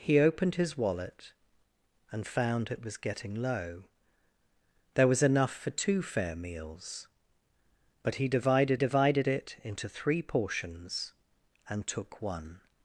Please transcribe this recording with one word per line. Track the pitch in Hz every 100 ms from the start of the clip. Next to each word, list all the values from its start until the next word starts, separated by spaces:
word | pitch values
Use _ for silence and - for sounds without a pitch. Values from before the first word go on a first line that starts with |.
He | - 147
opened | 151 160 185
his | 175 175
wallet | 139 107 90 90 - - _ _ _ _ _ _ _ _
and | 107
found | 107 - 120 117 113
it | 123
was | 113 -
getting | 107 104 98
low; | 107 127 117 87 87 95 _ _ _ _ _ _ _ _ _ _
there | - 131
was | 127
enough | 143 135 131
for | - -
two | - - 196
fair | - - 90
meals, | 82 87 82 80 82 - - - _ _ _ _ _ _ _ _ _
but | -
he | - 135
divided | 127 131 131 139
divided | 127 127 139 139 139 135
it | 135 - -
into | 113 98 101
three | - 147 165
portions | - 131 98 - 87 85 87 - - _ _ _ _ _ -
and | 104 -
took | - 98 -
one. | 107 85 80 87 _ _